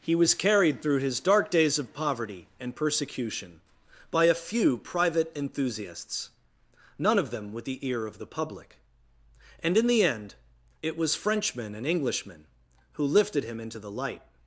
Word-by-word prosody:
He 165 - +1
was 170 0 +7
carried 195 -6 +4
through 145 -2 +2
his 135 -2 0
dark 200 +7 +4
days 160 -4 +5
of 145 -2 -6
poverty 115 - -4
and 125 -1 -8
persecution 125 - -2 0.5
by 165 0 +4
a 170 - +7
few 170 - +1
private 165 -2 0
enthusiasts, 125 - -4 0.7
none - - +4
of - - -2
them 105 0 -8
with 115 +1 -9
the 130 +1 -6
ear 120 -4 -2
of 105 - -11
the - - -10
public, - - -8 0.9
and 170 +4 +2
in 230 +2 +5
the 235 -3 +5
end 105 -3 -1 0.5
it 160 0 -2
was 160 -2 +3
Frenchmen 205 - -1
and 115 +7 -7
Englishmen 125 - -2 0.5
who 150 - -4
lifted 170 0 +3
him 115 0 -8
into 115 0 -9
the 105 -1 -11
light. - - -5
145 Hz, 165 wpm, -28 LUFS, 115-165 Hz, 0.9 s, was